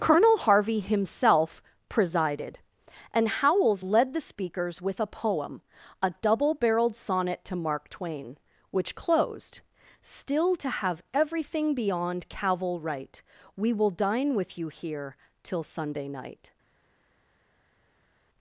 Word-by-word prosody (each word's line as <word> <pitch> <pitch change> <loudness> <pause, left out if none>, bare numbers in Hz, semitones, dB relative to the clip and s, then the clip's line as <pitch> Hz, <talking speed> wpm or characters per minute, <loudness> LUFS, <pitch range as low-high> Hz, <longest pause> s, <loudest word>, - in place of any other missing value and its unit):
Colonel 435 +8 +7
Harvey 215 - +4
himself 190 -5 +3 0.3
presided, 165 -8 0 0.6
and 225 -1 +4
Howells 225 - +4
led 225 +8 +3
the 325 - -1
speakers 175 - -4
with 195 0 -3
a 220 -2 -1
poem, 215 0 -3 0.4
"A 185 -2 +1
Double 230 +8 +3
Barreled 235 -4 +2
Sonnet 185 -5 -1
to 185 - -6
Mark 150 -3 -3
Twain," 150 -7 -8 0.3
which 185 -2 -1
closed: 325 -1 0 0.4
Still, 320 +6 0
to 285 -6 -4
have 180 -8 -2
everything 310 +1 0
beyond 180 -8 -2
cavil 185 -2 -1
right, 155 -5 -7 0.3
We 220 +4 +1
will 215 -2 +3
dine 215 +9 0
with 190 -4 -3
you 165 -1 -4
here 150 -3 -8 0.3
till 175 -3 -3
Sunday 150 -3 -5
night. 135 -2 -12
195 Hz, 120 wpm, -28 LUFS, 170-235 Hz, 0.6 s, Colonel